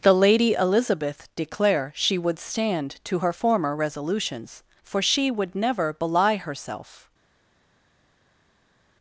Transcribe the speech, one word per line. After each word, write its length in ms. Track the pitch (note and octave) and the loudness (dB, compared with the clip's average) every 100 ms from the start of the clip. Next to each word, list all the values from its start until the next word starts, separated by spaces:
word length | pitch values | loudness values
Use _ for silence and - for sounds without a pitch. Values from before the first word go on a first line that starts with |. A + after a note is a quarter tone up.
The 120 | G3 | 6
lady 400 | F#3 G3 A3 A#3 | 6 6 6 4
Elizabeth 760 | - F#3 G#3 B3 E3+ D3 C#3+ - | 2 2 2 0 -2 -2 -8 -14
declare 560 | - D#3 - G#3 D#3+ C3+ | -10 -8 0 2 2 -2
she 220 | - - F#3 | -4 -2 0
would 220 | E3+ E3 | 0 -2
stand 560 | - - A3 E3+ C#3 - | -6 -4 -2 -2 -4 -10
to 160 | - F3+ | -6 -2
her 160 | F3 | -2
former 440 | - A#3 A3 D3 | 0 0 2 0
resolutions, 880 | D3+ D3+ D3 D3+ G#3 - B2 A2+ - _ _ | -2 -4 -4 -4 -4 -4 -8 -12 -18 _ _
for 180 | - G3+ | -6 -2
she 300 | F#3 - C4+ | 0 0 0
would 240 | A3 F#3 | -2 -4
never 380 | F#3+ A3+ A3 D#3 | -2 -2 0 -2
belie 420 | D#3 E3 E3+ G#3 | -2 0 2 2
herself. 720 | G#3 E3 C#3 - G#2 - - _ _ _ _ _ _ _ _ _ _ _ _ _ _ _ _ _ _ _ _ | 0 -6 -10 -10 -12 -12 -20 _ _ _ _ _ _ _ _ _ _ _ _ _ _ _ _ _ _ _ _